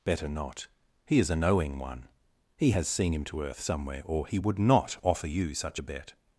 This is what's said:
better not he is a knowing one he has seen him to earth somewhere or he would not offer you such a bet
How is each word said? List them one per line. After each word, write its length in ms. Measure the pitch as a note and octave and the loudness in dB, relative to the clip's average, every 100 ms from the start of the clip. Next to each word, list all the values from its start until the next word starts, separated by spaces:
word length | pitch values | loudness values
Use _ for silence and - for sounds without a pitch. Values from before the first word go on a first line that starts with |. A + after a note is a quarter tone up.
better 240 | - E2+ D2+ | 0 -2 -2
not 400 | D2 C#2 - - _ _ _ | -4 -6 -8 -18 _ _ _
he 140 | _ D3 | _ 4
is 100 | E2+ | 4
a 60 | |
knowing 420 | D#2+ E2+ G2 D2+ C2+ | 2 4 4 2 -4
one 300 | C2 B1+ A#1+ _ _ _ _ _ | -8 -10 -14 _ _ _ _ _
he 140 | D3 | 2
has 180 | G2 D#2+ | 2 0
seen 240 | - F2+ | 0 0
him 140 | D#2+ D2 | 0 -2
to 160 | D#2 | -6
earth 180 | C#2 B1+ | -6 -6
somewhere 420 | - D#2 C#2 C#2 D2 | -4 -4 -4 -8 -4
or 200 | D#2+ D2 | -4 -2
he 140 | G2 | 0
would 220 | G2+ G2+ | 0 2
not 360 | G#2+ C3 - - | 6 6 4 -2
offer 240 | F2+ E2+ D#2 | 0 0 -2
you 300 | E2+ E2+ C#2 | -2 -2 -4
such 240 | D#2 - | -8 -8
a 60 | |
bet 320 | C#2+ C2+ - _ _ | -10 -12 -12 _ _